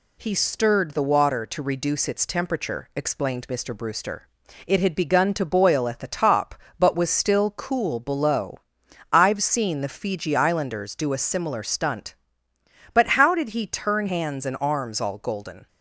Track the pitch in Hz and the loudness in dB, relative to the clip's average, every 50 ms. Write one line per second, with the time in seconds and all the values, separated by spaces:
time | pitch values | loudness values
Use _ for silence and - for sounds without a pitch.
0 | _ _ _ _ - 226 202 - - - - - 220 214 208 202 180 156 147 156 | _ _ _ _ -6 -4 -2 -2 -2 -4 -2 0 2 4 4 4 2 0 -2 -2
1 | 139 139 147 147 143 143 131 120 110 - - - 135 139 135 131 139 147 147 139 | 0 4 4 4 4 4 2 -2 -4 -4 -6 -4 -2 -2 -4 -2 -2 -2 -2 -2
2 | - - 127 - - - - 175 180 175 175 - - - 101 71 127 _ _ - | -2 -4 -4 -4 -6 -2 -2 -2 0 0 -2 -4 -2 -6 -6 -6 -8 _ _ -6
3 | - - - - 143 135 127 123 123 - 127 120 - - 117 101 117 110 - - | -6 -6 -4 -2 -2 -2 -2 -4 -6 -6 -6 -6 -6 -8 -8 -6 -6 -6 -6 -6
4 | - 107 80 82 - _ _ _ _ - - - - - 196 180 180 185 151 - | -8 -8 -10 -10 -12 _ _ _ _ -20 -20 -20 -2 0 0 2 2 0 0 0
5 | 170 139 175 180 190 202 190 - 190 151 180 185 185 180 156 131 123 120 117 - | 0 2 4 4 4 2 0 -2 -2 2 4 4 6 6 6 4 2 -2 -4 -6
6 | - - - - - 214 165 104 - _ - - - - _ - 175 180 - 175 | -10 -10 -4 2 4 4 4 4 0 _ -12 -20 -20 -20 _ 2 2 4 4 2
7 | 175 165 - - - - 202 202 202 208 _ - - - 269 262 226 170 123 117 | 0 0 0 -2 0 2 2 2 2 0 _ -8 -6 -4 -4 -2 -2 -2 -2 -4
8 | 117 - 139 139 147 151 147 120 98 87 - - _ _ _ _ _ _ - - | -4 -4 -2 0 2 2 2 2 -2 -4 -10 -18 _ _ _ _ _ _ -20 -20
9 | - _ - 165 180 196 214 202 - - - 240 220 190 160 143 139 139 - - | -4 _ 6 6 6 6 4 0 -2 -2 0 0 0 0 0 -2 -4 -6 -6 -6
10 | - 202 190 170 - 156 147 131 139 160 170 165 147 127 113 104 101 104 - - | -4 -4 -4 -4 -2 0 0 2 2 2 2 0 -2 -4 -4 -6 -6 -8 -6 -4
11 | 156 143 135 131 - - - 180 170 156 131 110 104 - - - 170 147 123 104 | -2 -2 -2 -2 -4 -4 -2 -4 -4 -4 -4 -6 -6 -6 -4 -2 -2 -2 -2 -4
12 | - - - _ _ _ _ _ _ _ _ _ _ _ _ _ - - _ 233 | -10 -16 -20 _ _ _ _ _ _ _ _ _ _ _ _ _ -20 2 _ 4
13 | 233 - - 247 277 320 359 339 294 226 - 233 214 - - - - 208 208 208 | 4 4 6 6 6 6 4 0 -2 -2 -4 -6 -4 -4 -8 -4 -2 -2 -2 0
14 | 208 190 185 170 165 151 139 135 127 135 131 - 139 143 151 143 131 117 107 - | -2 -2 -2 -2 -2 -4 -4 -4 -6 -6 -4 -2 -2 -2 -2 -2 -4 -6 -4 -4
15 | 120 101 98 - - 123 110 104 101 95 87 95 - _ _ _ | -4 -4 -4 -4 -4 -4 -4 -4 -8 -12 -16 -16 -20 _ _ _